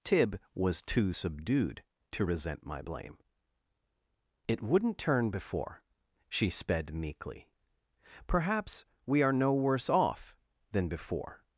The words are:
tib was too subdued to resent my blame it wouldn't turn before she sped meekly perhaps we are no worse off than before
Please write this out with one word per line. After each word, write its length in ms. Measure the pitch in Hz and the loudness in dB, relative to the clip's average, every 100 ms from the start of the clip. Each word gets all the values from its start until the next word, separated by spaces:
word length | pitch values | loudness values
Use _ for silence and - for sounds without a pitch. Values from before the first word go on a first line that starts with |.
tib 360 | - 180 113 98 _ | 4 4 4 0 _
was 280 | - 92 87 | 0 2 2
too 320 | - - 98 | 0 0 2
subdued 720 | 87 87 76 80 139 85 - _ _ _ | 0 -4 -4 -2 0 0 -4 _ _ _
to 120 | - | -2
resent 420 | 90 85 78 73 | -2 0 -4 -6
my 180 | - 71 | -8 -10
blame 380 | 80 73 - - _ _ _ _ _ _ _ _ _ _ _ _ - | -8 -10 -10 -18 _ _ _ _ _ _ _ _ _ _ _ _ -4
it 140 | 113 | -2
wouldn't 360 | 107 180 233 - | 2 2 2 -2
turn 320 | - 131 117 | 2 2 2
before 540 | 95 - 87 - - _ _ _ _ _ | -2 -4 -4 -4 -12 _ _ _ _ _
she 220 | - 101 | 0 0
sped 440 | - - 85 73 | 0 -2 -2 -2
meekly 560 | 80 80 - - - - _ _ _ _ _ - - - | -6 -6 -8 -12 -12 -18 _ _ _ _ _ -20 -20 0
perhaps 580 | 180 170 214 - - - _ - | 0 2 -2 -2 -6 -6 _ 0
we 160 | 143 | 4
are 100 | 139 | 4
no 220 | 131 135 | 4 4
worse 340 | 139 135 131 - | 4 2 2 2
off 480 | 165 120 - - _ _ _ _ | 2 2 -2 -14 _ _ _ _
than 160 | 104 87 | -2 0
before 560 | 78 - 85 - - _ | -4 -4 -6 -6 -14 _